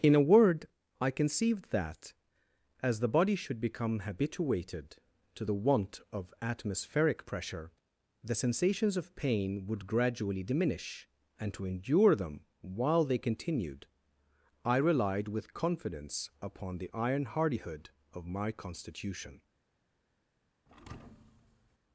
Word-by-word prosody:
In 150 -1 +9
a 145 - +9
word, 180 +1 +8 0.3
I 130 +1 +2
conceived 165 - +1
that, 80 -3 -4 0.7
as 120 -3 0
the 120 - +3
body 175 - +4
should 135 - -6
become 115 -1 -2
habituated 100 - -3 0.4
to 110 - -6
the 105 -1 0
want 105 -2 +1
of 95 -3 -8
atmospheric 120 +6 0
pressure, 80 +1 -7 0.5
the 120 - -2
sensations 185 - +2
of 180 0 -4
pain 100 -7 -1
would 105 -2 -5
gradually 110 -3 0
diminish, 150 - -2 0.3
and 105 -2 -4
to 100 - -7
endure 130 - +5
them 80 -7 -8 0.2
while 130 - +2
they 130 -4 +1
continued, 110 - -3 0.8
I 125 +1 +3
relied 105 - +2
with 110 +1 -6
confidence 155 - -4
upon 90 -1 -8
the 90 - -8
iron 130 +5 0
hardihood 115 - -2 0.2
of 90 -1 -11
my 100 +5 -3
constitution. 95 0 -10
115 Hz, 120 wpm, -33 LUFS, 95-150 Hz, 0.8 s, In